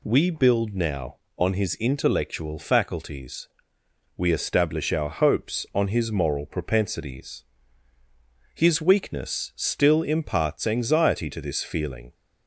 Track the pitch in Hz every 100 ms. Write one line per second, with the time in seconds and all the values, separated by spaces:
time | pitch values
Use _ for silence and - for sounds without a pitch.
0 | - 127 180 156 127 117 113 95 82 71
1 | 62 - _ - 92 95 95 - 117 143
2 | 147 90 76 - 78 76 - 123 - 85
3 | - 71 65 - - _ _ _ _ _
4 | _ - 87 78 - 92 85 78 - 80
5 | 76 - 151 113 - - - 101 98 117
6 | 113 104 82 71 73 92 - 110 104 -
7 | 71 65 - - _ _ _ _ _ _
8 | _ _ _ _ _ - 170 160 160 196
9 | - 69 - - - - - - 143 156
10 | 165 160 151 90 78 - 110 117 117 156
11 | 151 85 80 - 71 - - 85 73 62
12 | 60 _ _ _